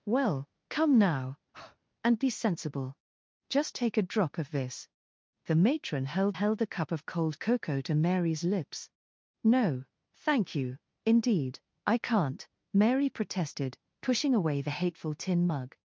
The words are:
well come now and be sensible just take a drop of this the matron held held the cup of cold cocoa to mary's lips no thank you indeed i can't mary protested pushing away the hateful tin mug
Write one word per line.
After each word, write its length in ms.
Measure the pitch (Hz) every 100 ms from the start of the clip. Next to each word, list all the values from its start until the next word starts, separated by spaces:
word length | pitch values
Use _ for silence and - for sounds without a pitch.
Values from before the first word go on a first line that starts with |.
well 420 | - 247 247 139 139 _ _
come 280 | - 311 247
now 400 | 196 139 131 143 _ - - _ _ _
and 140 | 240 226
be 100 | 269
sensible 720 | - 220 170 151 143 131 - _ _ _ _ _
just 260 | 269 302
take 220 | - 240 220
a 60 |
drop 360 | 190 226 160 -
of 140 | 147
this 380 | 143 127 - - _ _ _ _ _ -
the 100 | 160
matron 500 | 202 302 - 139 135
held 300 | 165 196
held 280 | 175 208 214
the 80 | 220
cup 240 | - 160
of 160 | 160 -
cold 320 | 170 160 147
cocoa 420 | - 247 - 139
to 120 | 135
mary's 480 | 151 170 185 170 156
lips 480 | 170 196 143 - - _ _ _ _ _
no 400 | 220 254 208 127 131 _ _
thank 440 | _ - 285 185 147
you 220 | 127 131 _ _
indeed 560 | - 233 247 190 131 - _ _ -
i 120 | 233
can't 500 | - 226 143 151 - _ _
mary 360 | 196 220 262 277
protested 720 | - 208 190 156 - 135 - _ _
pushing 340 | - 240 285
away 260 | 240 160 143
the 160 | 143 143
hateful 380 | 175 - 156
tin 320 | 151 - 175 175
mug 300 | 147 127 - _